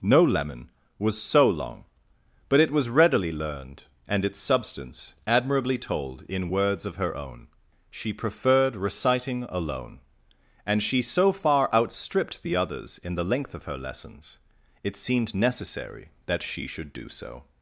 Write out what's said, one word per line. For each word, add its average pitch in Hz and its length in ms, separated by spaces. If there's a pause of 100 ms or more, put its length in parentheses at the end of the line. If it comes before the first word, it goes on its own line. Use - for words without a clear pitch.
No 127 200
lemon 73 460 (280)
was 104 240
so 143 260
long 62 360 (680)
but 139 100
it 156 120
was 143 180
readily 123 420
learned 73 540 (220)
and 98 180
its 101 140
substance - 760 (140)
admirably 127 500
told 69 500
in 92 240
words 98 340
of 90 120
her 90 200
own. 60 320 (440)
She 107 220
preferred 131 640
reciting 123 720
alone 67 500 (680)
and 104 160
she 127 200
so 190 320
far 143 400
outstripped - 680
the 87 120
others 78 480
in 87 120
the 87 100
length 127 280
of 78 120
her 71 120
lessons, 64 600 (460)
it 98 120
seemed 120 400
necessary 69 760 (160)
that 87 180
she - 240
should 78 240
do 57 160
so. 60 340 (200)